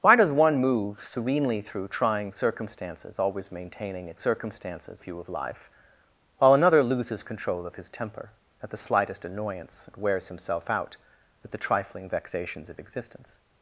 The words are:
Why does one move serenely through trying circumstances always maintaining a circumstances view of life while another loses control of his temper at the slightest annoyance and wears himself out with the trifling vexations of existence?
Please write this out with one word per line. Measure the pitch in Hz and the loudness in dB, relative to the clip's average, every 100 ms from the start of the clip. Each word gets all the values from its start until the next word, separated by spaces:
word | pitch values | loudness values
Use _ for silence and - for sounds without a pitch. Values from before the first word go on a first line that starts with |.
Why | 196 | 10
does | 240 185 | 8 8
one | 143 156 | 6 6
move | 143 131 120 101 104 | 6 2 2 0 -6
serenely | - 123 117 147 139 107 | -8 -4 0 0 0 -2
through | 101 104 98 | -4 -6 -6
trying | - 117 107 101 | 0 0 0 -4
circumstances | - 120 - 110 - 90 82 92 95 | -2 -2 -2 -10 -8 -10 -10 -10 -2
always | 98 98 92 | 0 -2 -8
maintaining | 90 90 - 101 92 87 | -10 -10 -8 -8 -6 -10
a | 82 | -4
circumstances | 127 113 110 - 92 87 - - | -2 0 -4 -8 -10 -10 -12 -14
view | - 87 | -10 -10
of | 85 | -8
life | 82 65 - - _ _ _ _ _ _ _ | -6 -6 -8 -18 _ _ _ _ _ _ _
while | 135 | 8
another | 139 175 160 | 8 8 6
loses | 123 127 113 107 | 6 2 0 -6
control | - 110 - 90 | -6 -6 -4 -4
of | 87 | -6
his | - 90 | -10 -14
temper | - 110 - - _ _ _ | -8 -8 -8 -16 _ _ _
at | - | -10
the | 110 | -10
slightest | - 104 101 98 | 2 2 2 -4
annoyance | 87 98 107 92 80 - - | -8 -6 -6 -6 -12 -16 -18
and | - | -2
wears | 104 95 - | 0 0 -2
himself | 87 - 85 - | -10 -4 -4 -2
out | 107 - - _ _ _ _ | -4 -4 -12 _ _ _ _
with | - | -12
the | - | -8
trifling | - 101 98 95 95 | 0 0 0 -12 -6
vexations | 87 - 87 87 78 78 | -6 -4 -6 -6 -10 -14
of | 82 | -16
existence? | - 123 - - - - _ _ | -12 -12 -12 -18 -20 -20 _ _